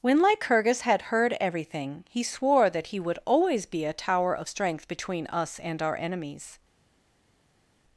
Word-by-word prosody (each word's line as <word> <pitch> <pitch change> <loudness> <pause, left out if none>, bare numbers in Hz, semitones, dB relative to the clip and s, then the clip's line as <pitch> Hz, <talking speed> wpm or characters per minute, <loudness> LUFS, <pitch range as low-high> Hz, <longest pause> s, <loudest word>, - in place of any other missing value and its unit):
When 260 +4 +5
Lycurgus 250 - +4
had 220 -5 +1
heard 230 +1 +2
everything, 160 -4 -5
he 240 0 -3
swore 260 -3 +4
that 165 -2 -4
he 205 - -6
would 170 -1 -4
always 265 - +3
be 165 -3 -4
a 155 - -3
tower 180 +2 0
of - - -6
strength 175 -6 -3
between 175 -1 -6
us 165 -1 -4
and 160 -1 -7
our 155 0 -1
enemies. 170 -4 -8
180 Hz, 160 wpm, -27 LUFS, 165-240 Hz, -, When